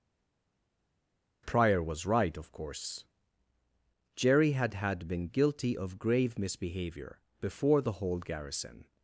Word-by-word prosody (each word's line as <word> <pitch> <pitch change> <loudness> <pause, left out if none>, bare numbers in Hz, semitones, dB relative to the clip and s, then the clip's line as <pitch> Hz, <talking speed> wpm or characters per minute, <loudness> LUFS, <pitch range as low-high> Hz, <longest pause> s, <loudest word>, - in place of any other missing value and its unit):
Pryor 105 -7 +5
was 80 0 -6
right, 105 -6 +3
of 80 0 -13
course: - - -8 1.1
Jerry 145 +4 +6
had 120 -5 0
had 100 -4 -3
been 85 0 -4
guilty 135 - +1
of 95 0 -7
grave 120 +2 +1
misbehavior 90 -3 -6 0.2
before 145 +1 +3
the 120 -4 -2
whole 95 -3 -3
garrison. 75 -5 -7
100 Hz, 115 wpm, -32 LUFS, 85-125 Hz, 1.1 s, Jerry